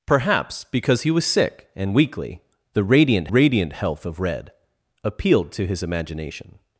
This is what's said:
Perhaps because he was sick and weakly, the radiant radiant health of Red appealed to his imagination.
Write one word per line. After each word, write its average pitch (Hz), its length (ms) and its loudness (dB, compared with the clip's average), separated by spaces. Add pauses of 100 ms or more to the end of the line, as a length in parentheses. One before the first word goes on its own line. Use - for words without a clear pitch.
Perhaps 143 600 0
because 127 380 0
he 156 80 0
was 165 140 2
sick - 500 -2
and 98 180 -2
weakly, 92 480 0 (320)
the 107 100 0
radiant 113 440 4
radiant 107 460 2
health 80 340 -6
of 85 140 -8
Red 85 320 -4 (520)
appealed 110 480 0
to 98 140 -4
his 90 160 -4
imagination. 80 760 -8 (220)